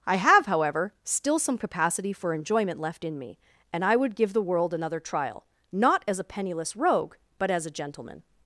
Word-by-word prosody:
I 185 - +2
have, 375 - +8
however, 160 +5 0
still 295 +4 +1
some 280 -5 +1
capacity 195 -1 -1
for 180 -3 -4
enjoyment 175 +3 -1
left 160 +1 -7
in 160 -3 -6
me, 125 - -13 0.3
and 170 +2 -2
I 220 - +5
would 250 -3 +1
give 220 -2 +1
the 225 - +3
world 175 -2 0
another 165 0 -4
trial, - - -5 0.3
not 255 - +4
as 200 -2 -1
a - - -4
penniless 180 -5 -6
rogue, 345 +10 +1 0.2
but 195 0 0
as 170 -2 -1
a 165 - -9
gentleman." 145 -1 -11
185 Hz, 200 wpm, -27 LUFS, 165-220 Hz, 0.3 s, have